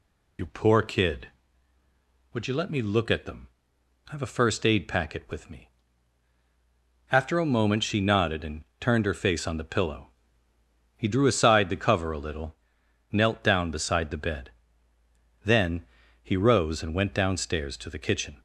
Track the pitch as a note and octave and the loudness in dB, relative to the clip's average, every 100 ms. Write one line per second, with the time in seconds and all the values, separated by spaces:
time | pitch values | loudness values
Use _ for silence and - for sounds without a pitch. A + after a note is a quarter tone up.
0 | _ _ _ - F#2 - G#2+ A2 G#2 - | _ _ _ -12 -12 0 4 4 4 0
1 | F2+ C#2 - _ _ _ _ _ _ _ | 0 -2 -12 _ _ _ _ _ _ _
2 | _ _ _ A#2+ G#2+ C3 F#3 D3 G#2+ G#2+ | _ _ _ -10 -6 -6 -4 -4 0 0
3 | A2 - - A#1+ - _ _ _ _ _ | 2 -2 -2 -16 -18 _ _ _ _ _
4 | - D3+ C3+ - A#2 - A2+ G#2+ D#2 F#2+ | -16 -10 -8 0 0 2 0 0 0 -4
5 | E2+ - - - - D2+ - _ _ _ | -4 -10 -12 -14 -12 -20 -20 _ _ _
6 | _ _ _ _ _ _ _ _ _ _ | _ _ _ _ _ _ _ _ _ _
7 | _ C3 - E3+ E3 A#2+ G#2+ G#2+ - G#2+ | _ 0 2 -2 2 2 2 2 0 -2
8 | G2 G2+ E2 D#2 D#2+ D2+ - _ - A#2 | 2 2 2 -4 -8 -12 -16 _ 0 2
9 | G2+ F2+ G2+ E2 - D#2+ D#2+ - E2+ C#2 | 0 0 -2 -2 -4 -6 -4 -2 -2 -6
10 | - _ _ _ _ _ _ _ _ _ | -18 _ _ _ _ _ _ _ _ _
11 | A2 A#2+ C#3 - B2 G#2+ F#2 G2 - G2+ | -2 2 2 4 6 6 2 -2 2 2
12 | E2 D2+ D2+ D2 D#2 _ _ _ _ _ | 0 -6 -8 -8 -10 _ _ _ _ _
13 | _ G#2 A2 A2 A2+ F#2+ F2 D#2+ - E2+ | _ 0 0 2 2 2 0 -4 -2 -2
14 | D#2 D2 E2+ D2 C#2 _ _ _ _ _ | -2 -6 -6 -6 -12 _ _ _ _ _
15 | _ _ _ _ G2+ A2+ F2 E2+ - _ | _ _ _ _ 2 2 2 -4 -8 _
16 | _ _ - F#2+ A2 A2 D#2+ D#2+ D#2+ E2 | _ _ -4 2 4 4 2 -4 -4 -2
17 | - - F#2+ F#2 - E2+ C#2+ - - D2+ | -2 0 0 -2 -4 -4 -4 -10 -12 -8
18 | - F#2+ - D2 | -4 -2 -4 -12